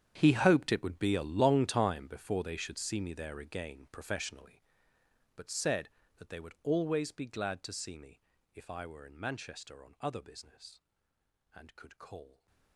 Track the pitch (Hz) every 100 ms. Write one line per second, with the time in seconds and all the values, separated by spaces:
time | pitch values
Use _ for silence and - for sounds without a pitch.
0 | _ - 151 127 185 160 - 107 92 85
1 | 101 98 76 90 131 139 123 123 104 80
2 | 67 - - 98 82 82 - - - 110
3 | 92 82 78 73 73 95 82 67 65 -
4 | - 101 - 67 67 _ _ _ _ _
5 | _ _ _ - - - 160 104 76 _
6 | _ _ 90 85 82 - 143 165 160 156
7 | 147 - 131 110 101 92 - - - 80
8 | 69 - _ _ _ - - 87 85 76
9 | 69 73 117 135 - 80 - 69 65 64
10 | 143 117 - 76 73 _ - - _ _
11 | _ _ _ _ _ - 80 - - -
12 | - 90 67 65 _ _ _